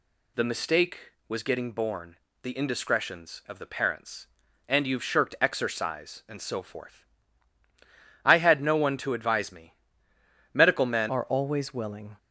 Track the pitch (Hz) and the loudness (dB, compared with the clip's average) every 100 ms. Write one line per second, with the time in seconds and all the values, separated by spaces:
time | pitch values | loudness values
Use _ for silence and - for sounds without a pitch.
0 | _ _ _ - 120 117 - 165 175 - | _ _ _ -2 -2 -2 2 2 2 -4
1 | - _ _ - - 127 123 110 110 95 | -20 _ _ -6 -2 -2 -2 -4 -2 -4
2 | 85 85 _ _ 127 127 139 120 - 113 | -8 -18 _ _ -10 -4 -4 -4 0 0
3 | - 90 82 - - 98 90 - 104 78 | 0 -12 -14 -16 -14 -14 -12 -2 -2 -2
4 | - - - _ _ _ - 139 135 127 | -12 -16 -18 _ _ _ -2 0 0 -4
5 | - - 139 - 131 - 110 - 85 78 | 0 0 0 0 0 0 -4 -2 -4 -6
6 | 78 - - 107 - 104 - 80 - - | -14 -18 -16 -12 -6 -6 -6 -16 -16 -20
7 | _ _ _ _ _ _ _ _ - - | _ _ _ _ _ _ _ _ -20 -20
8 | - _ - 165 170 147 147 156 143 139 | -20 _ 6 8 8 4 4 4 2 0
9 | 143 117 113 110 98 87 82 _ _ _ | -2 -2 0 0 -2 -12 -20 _ _ _
10 | _ _ _ _ _ 135 175 170 123 117 | _ _ _ _ _ 4 4 6 0 2
11 | 110 127 - 131 139 147 139 127 107 104 | 0 -2 -2 -2 -2 -4 -4 -6 -6 -8
12 | 107 104 _ | -14 -18 _